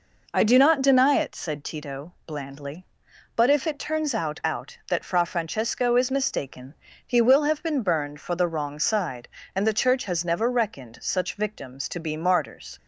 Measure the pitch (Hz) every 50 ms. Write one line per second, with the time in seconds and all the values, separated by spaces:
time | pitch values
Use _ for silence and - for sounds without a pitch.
0 | _ _ _ _ _ _ - 180 214 208 247 254 269 311 330 262 269 277 262 254
1 | 254 285 285 220 151 - - - - 170 151 151 - - - 151 139 143 139 135
2 | 147 175 _ _ _ - 156 147 135 139 139 143 143 139 151 185 - _ _ _
3 | _ _ _ - _ _ _ - 233 254 285 277 - 339 285 - - - 311 311
4 | 311 285 - 202 165 151 151 - - 160 143 120 - - - - _ - 180 -
5 | - - - 180 175 - - 175 165 165 - 214 226 226 - - 247 240 240 247
6 | 254 - 262 277 262 - - 175 139 135 - 131 127 135 - _ _ - - -
7 | _ _ - 240 226 233 262 302 294 294 311 - _ 330 302 269 202 190 165 156
8 | 147 143 147 147 - - 175 170 180 170 165 156 147 143 147 151 - - 220 214
9 | 180 147 127 120 - - - - - - _ 196 208 220 214 - - 247 254 262
10 | - 185 175 165 170 170 170 180 220 247 247 240 220 208 - 143 127 113 117 -
11 | - - - 185 185 - - - 208 214 _ - 139 127 127 139 - - - 165
12 | 151 156 151 156 165 180 185 165 135 117 87 - - - - - _